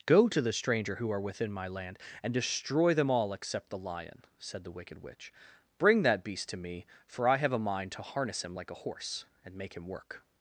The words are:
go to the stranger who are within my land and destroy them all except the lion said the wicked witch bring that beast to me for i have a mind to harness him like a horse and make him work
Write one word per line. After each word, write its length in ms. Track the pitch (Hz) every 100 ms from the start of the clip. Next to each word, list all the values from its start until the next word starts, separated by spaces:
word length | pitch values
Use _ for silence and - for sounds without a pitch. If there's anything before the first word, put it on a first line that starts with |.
go 220 | - 170 233
to 140 | 160
the 120 | 117
stranger 420 | 107 - 113 104
who 160 | 95 117
are 100 | 101
within 300 | 101 - 110
my 160 | 101 92
land 320 | 95 92 95 - -
and 100 | 117
destroy 600 | 120 - - - 143 170
them 180 | 156 139
all 220 | 127 101
except 360 | 98 - 104 _
the 80 | 98
lion 480 | 92 85 82 - - _
said 240 | - 95
the 80 | 90
wicked 320 | 87 85 78
witch 280 | 73 62 - - - - _ _
bring 240 | 190 226
that 220 | 143 101
beast 260 | 107 95 -
to 80 | 98
me 280 | 87 87 - - _
for 200 | - 120
i 100 | 135
have 160 | 143
a 60 | 123
mind 320 | 107 98 98
to 80 | -
harness 420 | 104 - 127 92
him 120 | 87
like 160 | 90 87
a 60 |
horse 520 | 85 - - - - - _
and 100 | 95
make 200 | 95 98
him 120 | - 87
work 360 | 92 - - _ _